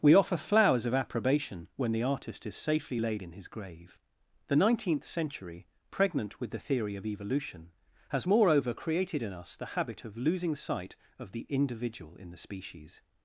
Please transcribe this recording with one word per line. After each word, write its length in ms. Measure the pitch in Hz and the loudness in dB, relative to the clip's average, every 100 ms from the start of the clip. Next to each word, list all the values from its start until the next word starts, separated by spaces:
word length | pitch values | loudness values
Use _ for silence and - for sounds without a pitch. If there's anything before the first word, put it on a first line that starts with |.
We 120 | 147 | 10
offer 200 | 180 190 | 8 6
flowers 520 | 165 - 214 196 123 117 | -2 4 6 6 4 2
of 80 | |
approbation 720 | 131 - 117 123 147 - 90 85 | 0 0 0 2 2 0 -10 -10
when 160 | - 120 | -2 0
the 100 | 113 | 2
artist 460 | 123 139 - 101 110 | 0 -2 -4 -8 -8
is 80 | |
safely 440 | - - 156 - 117 | -6 0 0 0 -2
laid 240 | 113 107 | -2 -2
in 120 | 90 | -6
his 160 | 85 90 | -12 -10
grave. 500 | 113 95 82 85 - _ _ _ _ - | -10 -10 -12 -16 -20 _ _ _ _ 2
The 80 | |
nineteenth 480 | 143 202 240 185 147 | 4 4 4 0 -2
century, 640 | - - 156 - 90 85 - _ _ | -2 -4 -4 -6 -10 -10 -14 _ _
pregnant 480 | - 190 139 104 - | 0 0 2 -2 -4
with 120 | 110 | -6
the 80 | 110 | -6
theory 360 | - 131 104 | -2 0 0
of 100 | 98 | -2
evolution, 680 | 104 101 101 139 - 87 85 _ _ _ _ | -4 -4 -2 -2 -2 -14 -18 _ _ _ _
has 140 | 135 | -2
moreover 520 | 175 214 196 151 123 | 2 4 6 6 4
created 480 | 113 165 160 190 147 | -4 -2 -2 0 -2
in 100 | 110 | -4
us 240 | 90 87 - | -6 -10 -10
the 100 | 156 | -6
habit 360 | - 131 110 | -4 -4 -6
of 140 | 113 107 | -10 -2
losing 360 | 135 180 170 | 0 0 -2
sight 440 | 147 - 117 92 - _ - | -4 -4 -4 -4 -14 _ -14
of 140 | 113 | -8
the 140 | 117 - | -8 -2
individual 720 | 139 139 113 117 113 78 85 | 0 2 0 -4 -6 -14 -12
in 120 | 90 | -12
the 60 | 90 | -12
species. 640 | - 98 - 80 76 - _ _ | -8 -8 -10 -14 -16 -18 _ _